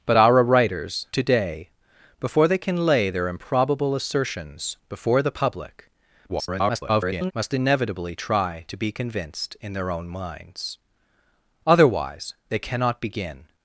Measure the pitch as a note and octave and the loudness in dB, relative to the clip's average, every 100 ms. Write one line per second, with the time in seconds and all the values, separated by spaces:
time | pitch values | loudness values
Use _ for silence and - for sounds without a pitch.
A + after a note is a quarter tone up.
0 | - A2+ A2+ B2+ A#2+ B2+ A2+ F2+ E2+ - | 4 6 8 6 6 4 4 -2 -8 -10
1 | - - C3 B2 F#2+ D#2 - _ _ _ | -6 -4 2 2 0 -8 -14 _ _ _
2 | _ _ - D#3 D#3+ F#3 F#3+ F3 E3+ C#3 | _ _ -2 4 4 2 -2 -2 2 2
3 | G2 F2+ F2+ F2 - C3 C3 C#3 C#3+ C3+ | 2 0 -4 -4 -2 0 2 0 0 -2
4 | - C#3+ C3 - D2+ C#2+ - - _ G2 | -2 -2 -2 -6 -12 -10 -12 -12 _ -6
5 | A#2 B2+ C#3 - C3 F2+ D2 - _ _ | 2 2 2 -2 -2 -2 -14 -16 _ _
6 | _ _ _ E2+ - F#2 G2+ A#2 - A2 | _ _ _ -6 -4 -2 0 -2 0 0
7 | F#2+ F2+ F#3 A#2 G#2+ C3 C3 C#3 A2+ F#2 | 0 -2 -4 -4 -2 0 2 2 0 -4
8 | F2 E2+ - G#2+ F#2 E2+ - G2 A2 - | -6 -8 -2 0 0 -6 -12 -6 -6 -4
9 | A#2+ G#2+ D#2+ - - - G#2 G2 F#2 E2+ | -4 -4 -6 -10 -12 -10 -8 -6 -4 -4
10 | F2 F2+ F2+ D#2 F2 - - - _ _ | -6 -8 -8 -10 -16 -12 -12 -12 _ _
11 | _ _ _ _ _ _ - E3+ C#3+ F2+ | _ _ _ _ _ _ 4 8 6 4
12 | C#2 D2 - - _ A2 - B2 B2 A#2 | -6 -10 -16 -18 _ -6 -4 -2 -2 -2
13 | A2+ G#2+ F2 C2+ D2 _ | -6 -6 -8 -10 -20 _